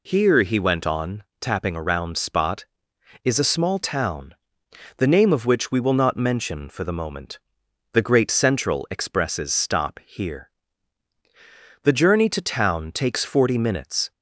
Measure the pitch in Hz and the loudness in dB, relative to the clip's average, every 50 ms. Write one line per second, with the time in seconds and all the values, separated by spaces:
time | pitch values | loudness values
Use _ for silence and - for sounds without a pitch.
0 | _ - 180 196 208 202 165 127 101 87 110 104 90 95 87 82 80 82 78 78 | _ 0 0 2 4 6 6 4 4 2 0 0 2 0 0 0 0 -2 -2 -2
1 | 80 85 98 107 - _ _ _ - 127 110 95 - 98 82 82 78 87 87 87 | -4 -6 -8 -12 -14 _ _ _ -4 -4 -4 -2 -2 -4 -4 -2 -2 -2 -2 -2
2 | 85 85 82 - - - - 82 78 80 95 - - _ _ _ _ _ _ _ | -2 -6 -6 -8 -8 -4 -2 -2 -2 -2 -4 -8 -12 _ _ _ _ _ _ _
3 | _ _ - - _ 131 113 131 143 - - 165 170 180 196 190 - - - 139 | _ _ -20 -6 _ -2 0 0 -2 -2 0 -2 -2 -2 -2 -4 -6 -6 -4 -4
4 | 127 98 80 71 69 71 - _ _ _ _ _ _ _ - - - - _ _ | -4 -4 -6 -8 -14 -18 -20 _ _ _ _ _ _ _ -20 -20 -20 -20 _ _
5 | 131 131 156 196 220 208 165 123 110 120 123 113 - - 131 127 120 131 135 131 | 2 4 6 6 6 4 4 2 4 2 2 2 2 -2 -2 0 2 2 2 4
6 | 135 127 - 107 123 123 123 120 - - 82 73 71 69 _ - 90 85 87 82 | 2 2 0 0 -2 0 0 -2 -4 -6 -8 -8 -10 -12 _ -8 -6 -4 -4 -4
7 | 82 78 71 69 71 _ - - _ _ _ _ _ _ _ _ _ _ - 117 | -6 -8 -10 -12 -14 _ -20 -20 _ _ _ _ _ _ _ _ _ _ 0 0
8 | 104 - 123 117 110 - - - - 131 135 127 - 101 76 69 - - - - | 2 4 4 4 4 2 0 2 2 2 2 0 0 -2 -4 -4 -4 -8 -10 -10
9 | - - - 95 82 80 - - 76 69 - - - - - 85 76 73 _ - | -10 -4 -2 -2 -2 -2 -4 -8 -6 -4 -4 -4 -2 -2 -2 -2 -2 -4 _ -14
10 | _ _ - - 101 85 73 67 - _ _ _ _ _ _ _ _ _ _ _ | _ _ -8 -8 -6 -6 -6 -10 -14 _ _ _ _ _ _ _ _ _ _ _
11 | _ _ _ _ _ _ _ _ - - - - - - - _ _ 143 135 120 | _ _ _ _ _ _ _ _ -20 -20 -20 -20 -20 -20 -20 _ _ 0 2 4
12 | 156 180 208 220 220 220 - 202 180 - - 131 107 95 85 82 78 80 - - | 4 4 6 4 4 2 0 -4 -6 -6 -2 0 0 0 0 -2 -6 -8 -6 -4
13 | 139 127 - - - - - 139 127 127 127 117 113 117 98 76 - _ - - | -4 -2 -2 -4 -8 0 2 2 4 4 2 0 0 0 -2 -4 -6 _ -6 -6
14 | - - _ _ | -6 -6 _ _